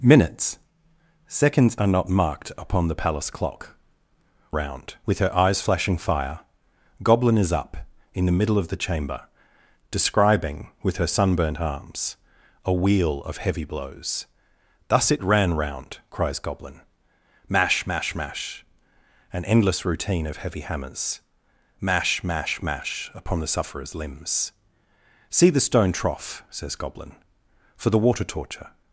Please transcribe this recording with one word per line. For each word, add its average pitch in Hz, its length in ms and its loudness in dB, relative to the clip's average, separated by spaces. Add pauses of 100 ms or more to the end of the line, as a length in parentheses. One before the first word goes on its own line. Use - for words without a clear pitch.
Minutes! 123 540 6 (680)
Seconds 139 500 4
are 104 80 2
not 95 240 2
marked 87 480 0
upon 87 300 0
the 82 80 -2
Palace 78 340 -4
clock, - 460 -8 (760)
round, 71 420 -6 (140)
with 98 100 0
her 92 180 0
eyes 92 260 4
flashing 92 360 0
fire, 71 440 -4 (600)
Goblin 113 380 4
is 87 120 2
up, - 260 -4 (360)
in 92 140 0
the 90 40 2
middle 104 280 2
of 85 80 -2
the - 80 -4
chamber, 76 460 -4 (680)
describing, 80 760 2 (160)
with 95 140 0
her 85 100 2
sunburnt 85 520 2
arms, - 580 -6 (460)
a 90 100 0
wheel 90 500 2
of 80 140 -8
heavy 80 260 -2
blows. 69 640 -10 (600)
Thus 123 200 2
it 147 140 0
ran 95 320 2
round! 71 420 -6 (140)
cries 76 260 -2
Goblin. 71 440 -10 (680)
Mash, 95 380 0
mash, 85 260 -4
mash! - 500 -10 (680)
An 90 140 -4
endless 101 380 4
routine 85 440 -2
of 76 100 -8
heavy - 220 -8
hammers. - 600 -8 (600)
Mash, 92 420 -2
mash, 82 380 -4
mash! - 540 -6
upon - 240 -4
the 78 80 -4
sufferer's 73 480 -6
limbs. 73 560 -6 (800)
See 180 180 6
the 143 100 2
stone 101 320 4
trough! - 600 -6
says - 240 -10
Goblin. - 400 -12 (600)
For - 140 -2
the 107 140 4
water 117 200 2
torture! - 500 -10 (180)